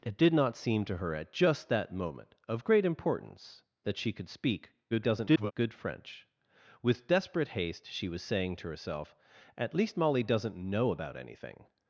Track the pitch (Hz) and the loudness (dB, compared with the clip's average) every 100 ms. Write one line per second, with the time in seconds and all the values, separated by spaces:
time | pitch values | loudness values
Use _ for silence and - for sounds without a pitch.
0 | 120 101 165 160 131 - 123 110 101 87 | -8 4 6 6 4 0 0 2 2 -2
1 | 90 78 82 - 175 147 - 113 90 92 | -2 -2 -6 2 2 2 0 -2 -2 -4
2 | 85 65 53 _ - 120 - 214 185 160 | -4 -6 -18 _ -6 -6 2 4 4 0
3 | 170 120 53 50 - - _ _ 104 101 | -2 -2 -6 -18 -20 -20 _ _ -6 -2
4 | 117 - 92 - 139 101 - _ _ 113 | -4 -4 -12 -4 -2 -2 -6 _ _ 0
5 | 117 107 110 156 104 - 117 - 90 - | 2 0 4 4 4 -2 -4 -2 -8 -8
6 | - - _ _ _ _ - - 120 120 | -14 -20 _ _ _ _ -20 -2 0 0
7 | - 180 - 175 147 101 85 - - - | 2 0 2 -4 -2 -2 -2 -4 -12 -6
8 | 95 87 - 101 92 87 85 76 - 76 | -4 -6 -2 0 0 -2 -6 -8 -6 -6
9 | 76 _ _ - - - 120 165 220 - | -8 _ _ -20 -20 -8 -4 0 -2 2
10 | 156 135 113 113 110 90 92 104 123 82 | 2 2 2 0 0 -6 -2 0 2 0
11 | 76 64 62 55 60 - - _ | -6 -8 -12 -14 -14 -16 -20 _